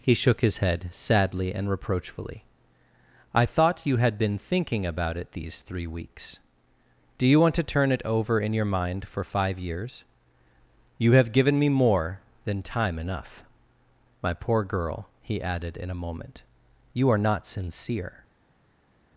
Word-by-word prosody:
He 125 -1 +5
shook 125 -1 +3
his 110 -5 +3
head, 90 -1 -1
sadly 95 -2 +1
and 100 -1 -4
reproachfully. 95 -2 -5 0.9
"I 120 +1 +6
thought 160 +7 +2
you 135 -4 +2
had 120 -3 +2
been 105 -2 0
thinking 130 - -1
about 85 -1 -3
it 90 +1 -9
these 80 -2 -8
three 90 -2 -8
weeks. 85 0 -10 0.8
Do 125 - +4
you 145 +4 +8
want 165 -1 +6
to 170 - +2
turn 140 -2 +2
it 130 - +1
over 110 0 +1
in 105 +1 -2
your 110 -1 +1
mind 95 0 -2
for 100 - -5
five 95 0 -2
years? 90 +7 -7 0.9
You 115 0 +4
have 130 -3 +7
given 140 +4 +5
me 145 0 +4
more 100 - +2 0.2
than 100 -3 -3
time 100 -2 -2
enough. 85 -1 -8 0.8
My 90 -1 0
poor 110 +6 0
girl," 90 -5 -5
he - - -5
added 85 -2 -5
in 90 - -8
a 90 -1 -7
moment, 85 -1 -10 0.5
"you 130 +1 +3
are 105 -3 +4
not 105 -3 +1
sincere!" 90 -6 -3
100 Hz, 160 wpm, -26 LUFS, 90-120 Hz, 0.9 s, you